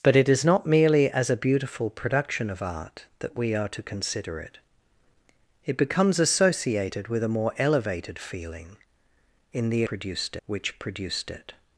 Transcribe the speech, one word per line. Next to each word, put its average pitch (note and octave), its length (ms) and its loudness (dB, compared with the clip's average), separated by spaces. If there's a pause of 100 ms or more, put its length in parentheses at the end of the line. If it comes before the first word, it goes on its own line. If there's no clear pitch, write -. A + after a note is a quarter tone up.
But C3+ 120 6
it C3+ 120 8
is C3+ 160 4
not F3 220 4
merely D#3 440 6
as B2+ 200 -2
a B2+ 80 2
beautiful C3 520 -2
production B2 600 -2
of F#2 120 -8
art F2 440 -8 (140)
that - 160 -8
we A#2 180 -2
are G#2+ 160 -2
to - 140 -10
consider G2 560 -6
it; - 180 -14 (1080)
it C3+ 120 -4
becomes F3+ 420 2
associated A2 880 2
with A2+ 160 0
a A2+ 60 0
more A2+ 280 0
elevated G#2+ 600 -2
feeling E2 600 -12 (760)
in A#2 160 -2
the A2+ 140 2
produced G2 520 -6 (100)
which - 320 -6
produced F#2 520 -6
it. - 240 -14 (220)